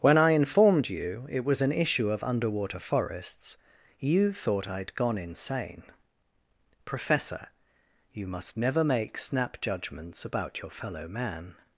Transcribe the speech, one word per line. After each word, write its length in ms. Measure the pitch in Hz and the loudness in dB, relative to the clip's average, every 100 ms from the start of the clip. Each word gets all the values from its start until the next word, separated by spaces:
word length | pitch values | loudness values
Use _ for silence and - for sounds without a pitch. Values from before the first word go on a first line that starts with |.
When 160 | 135 156 | 8 8
I 140 | 160 | 8
informed 580 | 156 139 - 214 175 123 | 6 4 8 8 6 2
you 380 | 98 87 107 135 | -4 -4 -6 -4
it 160 | 131 | -4
was 160 | 127 139 | 0 2
an 100 | 135 | 2
issue 380 | 165 - - 107 | 2 0 2 0
of 140 | 107 | 0
underwater 580 | 120 120 113 104 98 90 | -2 0 0 -2 -4 -6
forests, 760 | - 139 95 85 - - - - _ _ _ _ | -2 0 0 -6 -12 -16 -20 -20 _ _ _ _
you 320 | 135 180 202 | 0 2 2
thought 380 | 196 - 101 98 | 0 -2 -2 -2
I'd 260 | 95 95 | -6 -8
gone 220 | - 120 107 | -2 0 0
insane. 640 | 85 82 - 135 98 - - _ _ _ _ _ _ _ _ _ | -4 -6 -4 -4 -6 -12 -20 _ _ _ _ _ _ _ _ _
Professor, 640 | - 127 - 147 - - - _ _ _ _ _ _ | -8 -8 0 0 2 -6 -12 _ _ _ _ _ _
you 120 | 110 | -8
must 320 | 95 90 - - | -6 -6 -6 -2
never 280 | 120 147 | 0 2
make 340 | 156 123 107 - | 2 2 0 -6
snap 400 | - 131 123 - | -2 -2 -2 -4
judgments 640 | - 95 - 78 82 - | -4 -4 -6 -10 -10 -10
about 360 | - 113 82 - | -6 -4 -4 -8
your 100 | 98 | -12
fellow 380 | - 110 80 80 | -10 -8 -8 -8
man." 460 | 107 120 82 90 - _ | -6 -4 -6 -10 -16 _